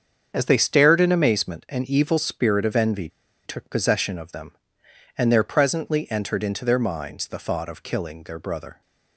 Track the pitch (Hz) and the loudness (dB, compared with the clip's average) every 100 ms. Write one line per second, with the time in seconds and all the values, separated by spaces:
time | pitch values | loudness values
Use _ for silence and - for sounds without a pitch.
0 | _ _ _ 147 - 135 - 147 147 165 | _ _ _ -4 2 2 4 6 6 6
1 | 180 180 143 107 - 85 - 127 127 139 | 4 4 2 2 -2 -8 -6 -6 0 0
2 | 147 160 - - 113 101 107 113 110 101 | 2 0 -2 -2 0 2 0 0 0 -2
3 | 82 _ _ _ - - _ 117 - 107 | -6 _ _ _ -14 -14 _ -2 0 0
4 | - 90 82 80 76 _ _ _ _ - | -2 -6 -10 -12 -14 _ _ _ _ -20
5 | _ - 120 117 107 - 139 165 147 151 | _ 0 4 4 4 2 2 0 -2 -4
6 | - 107 101 101 101 101 120 127 110 80 | -2 -4 -2 -2 -2 -2 0 0 0 -4
7 | 73 73 - 90 - 85 82 78 - 113 | -8 -10 -10 -8 -4 -4 -4 -10 -6 -4
8 | 82 80 82 82 95 80 69 - _ _ | -4 -10 -12 -10 -6 -8 -8 -18 _ _
9 | _ | _